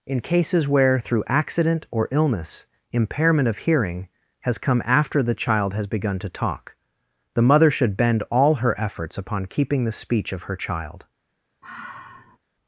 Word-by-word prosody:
In 130 -1 -2
cases 175 +1 +1
where, 135 -2 +4
through 115 -2 -2
accident 160 +3 +1
or 110 -2 -1
illness, 130 - -1 0.3
impairment 140 +4 +2
of 105 - -5
hearing 95 - -1 0.3
has 120 -2 0
come 125 -3 0
after 140 +3 +2
the 120 -1 0
child 105 -5 0
has 105 -1 -4
begun 100 -2 -3
to 100 - -7
talk, - - -6 0.6
the 115 - +3
mother 150 +5 +7
should 120 -8 0
bend 115 -3 +2
all 140 +5 +4
her 120 -3 -1
efforts 100 -7 -5
upon 95 0 -5
keeping 140 +4 -1
the 115 - -1
speech 110 -2 0
of 90 -1 -7
her 95 - -6
child. 80 -4 -7
120 Hz, 155 wpm, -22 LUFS, 100-145 Hz, 0.6 s, mother